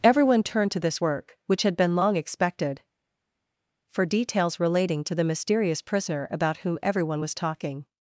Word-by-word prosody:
Everyone 255 0 +7
turned 210 -1 0
to 190 - -2
this 165 -1 -1
work, 155 -5 -3
which 190 0 +2
had 200 -4 +2
been 175 -1 +3
long 195 +4 +4
expected, 165 -3 -2 1.1
for 190 - 0
details 195 -4 0
relating 170 -3 +1
to 175 - -3
the 170 - +2
mysterious 165 +1 0
prisoner 180 -9 -3
about 160 -1 -1
whom 170 -3 -3
everyone 165 -6 0
was 155 0 -3
talking. 155 -3 -5
175 Hz, 165 wpm, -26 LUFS, 160-200 Hz, 1.1 s, Everyone